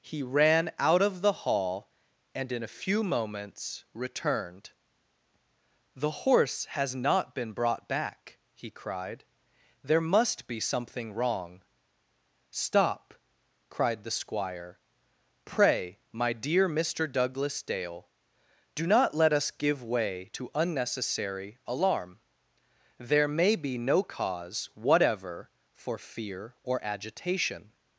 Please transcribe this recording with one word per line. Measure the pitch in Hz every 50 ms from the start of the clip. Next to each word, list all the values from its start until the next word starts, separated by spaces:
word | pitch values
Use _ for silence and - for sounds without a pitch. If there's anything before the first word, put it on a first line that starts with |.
He | _ - - 151 135
ran | 123 131 147 151 156 160 160 170 170 - -
out | 135 151 170 180
of | 196 208 190 180
the | 180 208 190 - -
hall, | 135 113 101 95 90 92 101 - _ _ _ _ _ _ _ _ _ _
and | 131 135 120
in | 123 117 113
a | 104 -
few | - - 190 196 220 220
moments | 190 147 120 113 104 104 101 104 101 - - - - - - - _ _
returned. | 113 123 127 _ - - 156 135 113 95 87 90 98 - - _ _ _ _ _ _ _ _ _ _ _ _ _ _ _ _ _ _ _ _ _ _ _ _ _
"The | 135 135 151 151 - -
horse | 262 269 208 147 123 - - - - - 147
has | 139 131 123
not | 131 123 139 170 190 - - _
been | 135 120 110 101
brought | 104 120 117 117 - _
back," | - 135 147 151 107 - _ _ - - _ _ _ _
he | - - 110
cried; | _ - - 110 95 90 92 98 113 127 - _ _ _ _ _ _ _ _ _ _ _ -
"there | 131 156 165
must | 165 160 180 214 240 - - - -
be | - 120 110
something | - - - 123 120 - - 127 117 110 101
wrong." | 110 123 123 113 98 90 85 90 92 _ _ _ _ _ _ _ _ _ _ _ _ _ _ _ _ _ _
"Stop," | - - - - - 202 185 135 101 - _ _ - _ _ _ _ _ _ _ _ _ _ _
cried | - - 139 120 117 110 101
the | 113 -
squire; | - - - 110 104 98 92 90 87 87 90 95 _ _ _ _ _ _ _ _ _ _ _ _ _ _
"pray, | - - - 208 175 131 107 92 87 90 _ _ _
my | - 113 120 120 117
dear | 113 107 143 160 185 190
Mister | 180 151 156 165 - - - 160
Douglas | 147 127 135 123 127 135 135 139 147 - -
Dale, | - - 107 95 90 87 85 87 - _ _ _ _ _ _ _ _ _ _ _ _ _ _
do | - 165
not | 175 202 240 269 - -
let | 156 160 156 151
us | 143 - -
give | _ _ 147 147 147 131 123
way | 113 120 120 113 101 92 92 98 -
to | - - 127 - _
unnecessary | 151 170 180 165 139 123 - - 131 - - - - 104 98 98 95 98 101 120 _ _
alarm. | - 123 139 180 190 156 107 90 90 - 110 _ _ _ _ _ _ _ _ _ _ _ _ _ _ _
There | _ 123 120 147 147 147
may | 147 147 156 175 202 226
be | 175 143 139 127
no | 123 117 127 147 185
cause | 196 - - - 110 95 92 87 87 87 104 - - - _
whatever | 110 110 131 156 175 170 127 110 95 95 90 85 87 120 _ _ _ _ _ _
for | _ - 127 117
fear | 104 - - - 120 110 101 95 92 104 120 _ _ _
or | 123 127 127
agitation. | - 107 104 101 101 110 _ - - 180 185 180 - - 98 85 90 107 _ _ _ _ _